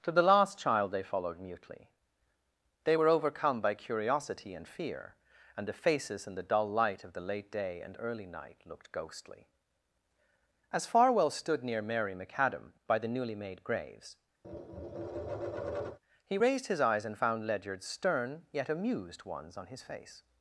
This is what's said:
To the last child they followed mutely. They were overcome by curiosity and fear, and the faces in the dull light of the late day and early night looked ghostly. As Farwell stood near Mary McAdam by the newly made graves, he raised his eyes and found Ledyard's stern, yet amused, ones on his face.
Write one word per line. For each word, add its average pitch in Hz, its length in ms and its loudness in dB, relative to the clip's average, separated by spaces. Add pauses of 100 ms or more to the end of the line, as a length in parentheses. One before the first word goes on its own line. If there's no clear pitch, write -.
To 170 80 -2
the 170 120 8
last 196 340 8
child 104 340 4
they 95 120 0
followed 90 360 -2
mutely. - 520 -14 (920)
They 160 120 6
were 160 140 6
overcome 147 500 4
by 104 160 2
curiosity 110 800 -2
and 80 120 -12
fear, 90 500 -10 (420)
and 104 100 -4
the 104 60 -4
faces 139 520 0
in 98 100 -10
the 90 140 -8
dull 107 200 4
light 104 340 2
of 92 80 -16
the 90 100 -8
late 101 300 -6
day 92 300 -6
and 95 180 -14
early 113 260 -6
night 82 400 -14
looked - 280 -16
ghostly. - 560 -10 (1200)
As 175 140 -2
Farwell 233 460 6
stood 143 340 -2
near 113 160 0
Mary 107 320 -2
McAdam 92 580 -2 (160)
by 110 100 4
the 113 120 -2
newly 120 260 -2
made 101 260 -10
graves, 80 540 -6 (2000)
he 196 140 -2
raised 247 320 2
his 165 140 0
eyes 110 240 2
and 107 120 -6
found 113 300 0
Ledyard's 98 400 -4
stern, 151 680 -2
yet 139 160 -4
amused, 156 560 -4
ones 80 320 -10
on 92 120 -12
his - 160 -14
face. - 400 -16 (160)